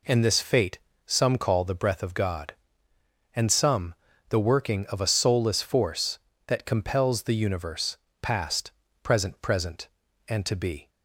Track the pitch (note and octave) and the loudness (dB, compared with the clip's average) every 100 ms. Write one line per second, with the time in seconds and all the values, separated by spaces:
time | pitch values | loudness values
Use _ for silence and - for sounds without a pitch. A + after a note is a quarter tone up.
0 | - A#2+ A2+ - - C3+ F#2 - _ _ | 2 4 4 2 2 2 2 -6 _ _
1 | - - C3 B2+ - F2+ F#2 F2+ G#2 F#2 | -4 2 2 2 2 0 0 0 0 -2
2 | F#2 F2+ F#2+ E2 D2 - _ _ _ _ | -6 -2 -4 -4 -10 -18 _ _ _ _
3 | _ _ _ - A2+ - D3+ A#2+ F2 - | _ _ _ -2 2 2 2 0 -4 -12
4 | _ _ _ A#2 G#2 C3+ - G2 G2 G2 | _ _ _ 0 2 2 0 -4 -4 -4
5 | F#2+ - B2+ A#2+ A2+ - - C3 F#2 D#2+ | 0 2 4 4 2 -2 0 0 0 -2
6 | - - _ _ - B2 - A2+ - C3+ | -6 -8 _ _ -6 -6 -2 -4 0 0
7 | C3 A#2 - A2 G#2+ F#2 F2 D2+ - - | 0 0 -2 0 0 -2 -6 -6 -8 -8
8 | _ _ - A2 D#2+ - - _ _ _ | _ _ -2 -2 -2 -6 -8 _ _ _
9 | - A#2 F#2 - - G2 E2+ E2 - _ | 0 2 2 -6 -2 -2 -2 -10 -18 _
10 | _ _ - A2 F#2+ G2 F#2 D2 _ _ | _ _ -6 -4 -2 -2 -4 -6 _ _